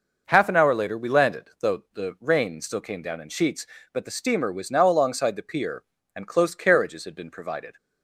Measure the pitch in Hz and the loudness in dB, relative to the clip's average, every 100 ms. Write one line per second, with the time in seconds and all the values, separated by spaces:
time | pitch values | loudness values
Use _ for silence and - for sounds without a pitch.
0 | _ _ - 180 202 180 151 117 104 113 | _ _ 4 4 6 4 4 4 -2 -4
1 | 120 143 131 82 - _ 110 95 _ - | 2 4 4 0 -16 _ -2 -2 _ -8
2 | 95 90 123 160 104 80 - 107 - 95 | -8 -6 0 0 0 -6 -8 -8 -6 -8
3 | 82 82 78 - 160 - - - _ 127 | -8 -10 -10 -2 -2 -2 -16 -20 _ -10
4 | 120 - 254 220 113 90 95 135 185 165 | -10 -8 -4 -2 -2 -6 -2 4 4 4
5 | 131 127 127 101 - 156 95 67 _ _ | 2 0 -2 -4 -8 -6 -6 -8 _ _
6 | _ - 98 170 170 - 190 170 90 82 | _ -16 -2 0 0 0 4 4 2 -8
7 | 92 80 82 - 85 76 - _ _ _ | -14 -12 -14 -12 -8 -8 -10 _ _ _